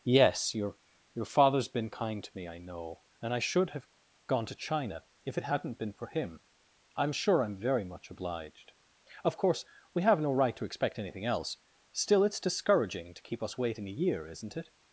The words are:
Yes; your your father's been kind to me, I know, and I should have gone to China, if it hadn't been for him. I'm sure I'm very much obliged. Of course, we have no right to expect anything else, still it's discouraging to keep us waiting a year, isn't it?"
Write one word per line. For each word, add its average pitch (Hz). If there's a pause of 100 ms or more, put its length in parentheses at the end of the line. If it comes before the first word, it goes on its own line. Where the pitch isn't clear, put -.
Yes; 123
your 101 (360)
your 117
father's 135
been 110
kind 110
to -
me, 90
I 85
know, 87 (180)
and 117
I 120
should 180
have - (380)
gone 117
to -
China, 123 (220)
if 131
it 117
hadn't 139
been 107
for -
him. 95 (560)
I'm 147
sure 160
I'm 104
very 113
much 90
obliged. 85 (540)
Of -
course, - (280)
we 175
have 196
no 151
right 131
to -
expect -
anything 95
else, 98 (340)
still 202
it's 208
discouraging 98
to -
keep -
us -
waiting 113
a 98
year, 127
isn't 82
it?" 165 (240)